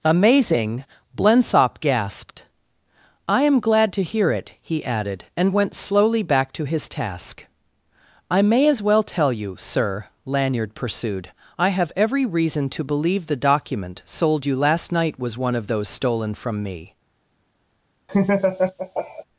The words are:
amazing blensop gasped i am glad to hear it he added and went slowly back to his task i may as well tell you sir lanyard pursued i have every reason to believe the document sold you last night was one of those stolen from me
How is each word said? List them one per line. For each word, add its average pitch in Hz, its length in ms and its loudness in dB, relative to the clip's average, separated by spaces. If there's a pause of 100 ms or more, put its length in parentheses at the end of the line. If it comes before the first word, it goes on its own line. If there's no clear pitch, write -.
amazing 160 800 2 (320)
blensop 196 640 4
gasped - 680 -2 (800)
i 226 160 2
am 285 160 4
glad 220 360 4
to 196 80 0
hear 185 280 0
it 101 300 -4
he 160 240 -4
added 101 400 -2 (100)
and 185 180 2
went 202 220 0
slowly 214 480 2
back 135 300 0
to 160 100 -6
his 147 240 -2
task - 580 -8 (840)
i 185 100 2
may 233 280 4
as 247 120 2
well 208 220 4
tell 147 300 0
you 101 260 -6
sir 107 460 -2 (200)
lanyard 131 480 -2
pursued 104 600 -6 (240)
i 180 120 0
have 180 280 -2
every 240 300 0
reason 165 440 -2
to - 120 -6
believe 156 420 -2
the 151 120 -2
document 120 680 -2
sold 156 400 -2
you 139 100 0
last 147 360 0
night 165 280 -2
was 120 160 -4
one 123 200 -2
of 110 120 -4
those 107 220 -2
stolen 113 460 -2
from 107 260 -6
me 92 320 -8 (2500)